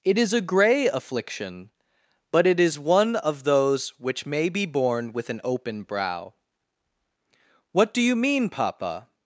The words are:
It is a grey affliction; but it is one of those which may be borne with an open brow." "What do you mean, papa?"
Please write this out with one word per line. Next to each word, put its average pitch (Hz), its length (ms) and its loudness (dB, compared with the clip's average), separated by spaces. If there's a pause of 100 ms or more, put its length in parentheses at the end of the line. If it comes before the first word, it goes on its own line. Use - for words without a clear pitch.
It 190 140 2
is 220 160 2
a 233 80 2
grey 208 460 2
affliction; 104 800 -6 (640)
but 175 160 6
it 180 120 4
is 160 200 2
one 190 380 2
of 147 260 -4
those 139 560 2
which 127 260 -6
may 151 240 -2
be 196 160 -4
borne 123 480 -2
with 117 160 -6
an 113 140 -6
open 117 400 -4
brow." 92 500 -6 (1400)
"What 214 220 2
do 247 80 0
you 240 140 2
mean, 254 340 0
papa?" 95 580 -6 (180)